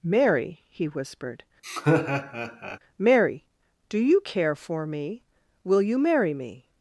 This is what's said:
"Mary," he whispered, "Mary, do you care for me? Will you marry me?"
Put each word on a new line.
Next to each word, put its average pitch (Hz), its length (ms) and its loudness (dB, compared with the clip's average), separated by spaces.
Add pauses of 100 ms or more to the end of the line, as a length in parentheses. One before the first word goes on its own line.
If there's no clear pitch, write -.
"Mary," 175 640 2
he - 200 -6
whispered, 135 560 -10 (1500)
"Mary, 208 480 2 (420)
do 208 120 -4
you 302 220 4
care 156 340 -2
for 156 320 -8
me? 151 340 -8 (420)
Will 196 200 4
you 220 120 0
marry 269 380 2
me?" 123 320 -12 (140)